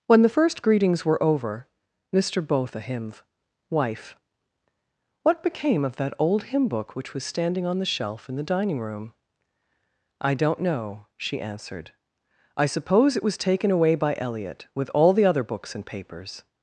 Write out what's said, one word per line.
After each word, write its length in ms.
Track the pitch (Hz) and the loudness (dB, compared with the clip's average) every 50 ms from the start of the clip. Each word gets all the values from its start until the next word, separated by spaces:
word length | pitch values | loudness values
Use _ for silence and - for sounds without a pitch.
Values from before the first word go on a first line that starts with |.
| _ | _
When 160 | - 233 220 226 | 8 8 8 8
the 60 | |
first 360 | 226 - 311 320 339 - - - | 6 6 4 2 2 2 0 2
greetings 420 | 220 220 208 196 185 175 160 - | 2 4 4 4 2 2 2 2
were 160 | 160 156 - | 0 2 2
over 460 | - 160 156 143 123 107 104 117 131 _ _ _ _ _ _ _ _ _ - | 2 2 2 0 -2 -6 -8 -8 -12 _ _ _ _ _ _ _ _ _ 0
Mister 280 | 190 190 - - 190 | 0 0 0 -4 -4
Botha 380 | 160 143 151 135 127 123 - 110 | 0 0 0 0 0 -2 -8 -12
himv: 420 | 110 131 131 117 113 110 107 - _ _ _ _ _ _ _ _ _ _ | -8 -6 -8 -6 -8 -10 -12 -16 _ _ _ _ _ _ _ _ _ _
"Wife, 460 | 165 156 135 117 110 - - - - _ _ _ _ _ _ _ _ _ _ _ _ _ _ _ _ _ _ _ _ _ _ | -2 -2 0 -2 -4 -8 -12 -20 -20 _ _ _ _ _ _ _ _ _ _ _ _ _ _ _ _ _ _ _ _ _ _
what 200 | 311 349 339 - | 0 0 0 -4
became 400 | 359 - - - 302 220 151 143 | -6 -6 -2 -2 0 0 0 0
of 140 | 131 - | -2 -4
that 160 | - 135 139 - | -4 -6 -6 -2
old 280 | - 151 165 196 214 - | -2 0 0 0 -2 -2
hymn 240 | - 262 277 269 202 | -2 -2 -2 0 0
book 260 | 127 110 104 - - | -2 -4 -6 -6 -10
which 180 | 127 135 - - | -12 -10 -8 -10
was 120 | 139 - | -10 -10
standing 400 | - - 170 170 170 180 185 180 | -6 -4 -2 -2 -2 -2 -2 -2
on 140 | 175 180 185 | -2 -4 -4
the 60 | 190 | -4
shelf 440 | - - - 120 104 107 113 - - | -4 -4 -4 -6 -6 -6 -10 -10 -8
in 80 | 131 | -8
the 120 | 139 151 - | -8 -4 -2
dining 300 | 180 185 208 208 160 127 | -2 -2 -2 -2 -2 -4
room?" 340 | 113 107 107 104 107 113 _ _ _ _ _ _ _ _ _ _ _ _ _ _ _ _ _ _ _ _ _ _ | -4 -6 -8 -10 -10 -14 _ _ _ _ _ _ _ _ _ _ _ _ _ _ _ _ _ _ _ _ _ _
"I 140 | - 139 139 | 0 0 2
don't 260 | 127 156 151 165 - | 2 2 0 0 0
know," 460 | 175 185 160 123 110 104 101 107 104 _ _ | -2 -2 -2 -2 -4 -6 -8 -12 -16 _ _
she 240 | _ - - 143 110 | _ -8 -6 -6 -6
answered; 500 | - 110 104 104 - - 104 87 80 - _ _ _ _ _ _ _ _ _ _ _ _ _ | -6 -8 -8 -10 -10 -12 -12 -12 -12 -14 _ _ _ _ _ _ _ _ _ _ _ _ _
"I 80 | - 147 | 0 0
suppose 520 | 143 - 160 147 - 185 214 269 285 240 | 0 0 -4 0 4 4 6 6 4 2
it 80 | - - | 2 -2
was 120 | 214 - | -2 -2
taken 340 | - - 185 185 190 - 202 | -2 0 0 0 2 2 2
away 260 | 190 175 160 160 165 | 4 4 4 4 4
by 180 | 147 151 147 - - | 2 0 -2 -2 -2
Elliot 500 | 123 123 113 110 101 87 76 - - _ _ | -4 -4 -4 -6 -6 -8 -10 -12 -18 _ _
with 160 | 135 135 - | -6 -4 0
all 220 | - 147 156 180 190 | 2 6 6 6 6
the 120 | 214 208 | 6 4
other 180 | 185 160 143 117 | 4 4 2 -2
books 320 | - 120 98 - - - | -2 -6 -8 -8 -10 -10
and 100 | 110 101 | -10 -10
papers." 600 | - - 101 92 _ 85 85 95 101 - - _ _ _ _ | -8 -10 -10 -10 _ -14 -14 -14 -14 -16 -18 _ _ _ _